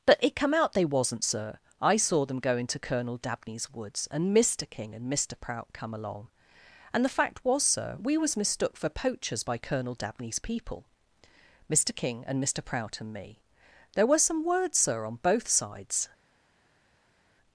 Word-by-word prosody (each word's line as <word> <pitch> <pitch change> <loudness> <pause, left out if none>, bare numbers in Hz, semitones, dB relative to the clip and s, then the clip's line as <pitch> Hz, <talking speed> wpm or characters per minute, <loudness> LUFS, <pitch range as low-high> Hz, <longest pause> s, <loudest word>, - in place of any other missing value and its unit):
But 280 +2 +9
it 255 +2 +3
come 290 +2 +1
out 315 -1 +3
they 190 -4 +4
wasn't, 130 -6 +1
sir. 110 -2 -1 0.2
I 190 - +6
saw 165 -10 +3
them 130 -1 -5
go 125 -1 +1
into 125 +4 -3
Colonel 120 -1 -4
Dabney's 115 -2 -7
woods, 110 -2 -6
and 175 +7 0
Mister 225 -8 +5
King 110 -5 -12
and 120 +3 -9
Mister 140 -3 0
Prout 115 -1 -9
come 110 0 -9
along 105 +1 -10 0.6
and 235 +4 +2
the - - +2
fact 290 -2 -1
was, 260 +3 +3
sir, - - +3
we 290 +6 +1
was 310 -5 +1
mistook 210 - 0
for - - -3
poachers 235 - -3
by 120 +1 -3
Colonel 125 0 -4
Dabney's 115 +1 -6
people 230 0 -8 0.8
Mister 155 +10 +5
King 120 - -5
and 135 0 -3
Mister 140 +3 0
Prout 115 -8 -6
and 110 -1 -10
me. 105 +1 -14 0.6
There 205 +3 +5
were 305 +2 +6
some 315 0 +4
words, 360 +1 +2
sir, 115 -1 +4
on 110 +2 -9
both 210 +5 +2
sides. 100 -2 +1
130 Hz, 180 wpm, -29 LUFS, -, 0.8 s, But